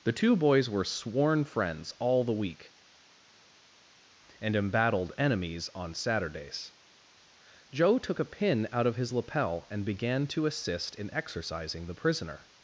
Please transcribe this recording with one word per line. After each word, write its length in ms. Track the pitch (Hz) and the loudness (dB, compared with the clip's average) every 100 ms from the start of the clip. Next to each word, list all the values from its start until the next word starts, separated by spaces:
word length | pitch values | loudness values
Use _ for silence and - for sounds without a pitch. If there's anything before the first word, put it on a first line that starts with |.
The 100 | - | -2
two 220 | 117 226 | 2 4
boys 340 | 220 151 135 120 | 6 6 6 4
were 140 | 101 | 0
sworn 600 | 92 - 120 120 147 156 | 0 -4 -2 2 4 4
friends 480 | 143 120 92 80 - - | 2 0 0 -2 -10 -2
all 240 | 123 127 | 2 4
the 100 | 120 | 2
week, 400 | 107 101 78 - - - - - - - - - - - - - - - - - - | 0 -2 -4 -18 -20 -20 -20 -20 -20 -20 -20 -20 -20 -20 -20 -20 -20 -20 -20 -20 -6
and 140 | 107 | 0
embattled 580 | 107 101 110 113 101 90 - | 2 2 2 2 2 -2 0
enemies 500 | 143 104 85 85 - | 0 0 -2 -6 -8
on 180 | 92 87 | -8 -8
Saturdays. 800 | 82 120 110 85 78 69 - - - - - - - - - - - - | -6 -2 -2 -2 -6 -10 -12 -14 -18 -20 -20 -20 -20 -20 -20 -20 -20 -12
Joe 280 | 135 175 247 | 2 4 4
took 200 | - 170 | 0 -4
a 60 | |
pin 420 | 135 - 208 120 110 | -4 -2 2 2 2
out 140 | 123 120 | 2 0
of 100 | 113 | 0
his 160 | 120 | -2
lapel 540 | 123 - 156 107 85 - | -2 -2 -2 0 -2 -4
and 160 | 104 | -4
began 420 | 101 98 117 131 143 | -2 -2 0 0 0
to 180 | - 156 | 0 -2
assist 480 | 147 - 87 - | -2 -4 -4 -6
in 180 | - 104 | -8 -6
exercising 720 | 147 - 85 - 82 80 82 | -6 -6 -8 -6 -6 -6 -8
the 100 | 87 | -10
prisoner. 540 | 85 160 160 82 71 - - | -2 -2 -2 -6 -12 -18 -20